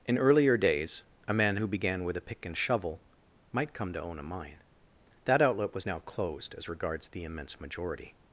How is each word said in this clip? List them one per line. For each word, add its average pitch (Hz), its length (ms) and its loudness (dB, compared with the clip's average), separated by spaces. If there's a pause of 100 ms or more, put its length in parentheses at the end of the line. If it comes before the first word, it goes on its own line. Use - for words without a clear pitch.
In 123 120 2
earlier 135 400 6
days, 80 460 2 (240)
a 107 60 0
man 107 240 4
who 107 100 0
began 95 360 -2
with 87 140 -2
a 87 40 -4
pick - 240 -12
and 85 120 -6
shovel 90 440 -2 (500)
might 147 220 -2
come 92 200 -6
to 85 80 -6
own 82 180 -8
a 71 40 -10
mine. 76 340 -10 (680)
That 135 160 6
outlet 107 320 2
was 98 140 -6
now 90 140 -4
closed 78 580 -6
as - 120 -10
regards 80 400 -6
the 87 160 -10
immense 80 360 -10
majority.... 80 540 -8 (180)